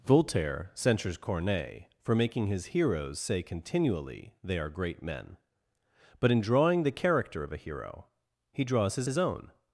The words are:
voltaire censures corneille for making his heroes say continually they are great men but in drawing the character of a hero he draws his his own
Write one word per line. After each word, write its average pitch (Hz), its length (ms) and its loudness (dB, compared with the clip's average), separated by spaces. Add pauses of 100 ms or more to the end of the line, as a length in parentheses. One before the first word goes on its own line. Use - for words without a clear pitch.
voltaire 87 680 2
censures 107 440 0
corneille 90 680 -4 (140)
for 117 160 0
making 117 320 0
his 98 200 -2
heroes 80 520 -2
say 92 240 -2
continually 82 1000 -2
they 90 140 -2
are 78 120 -4
great 85 340 -6
men 73 340 -8 (840)
but 123 120 6
in 120 100 6
drawing 151 420 4
the 143 80 2
character 131 520 0
of 73 100 -8
a 76 40 -8
hero 60 500 -10 (440)
he 139 120 -4
draws 120 320 2
his 131 140 -2
his 131 140 -2
own 135 340 -2 (220)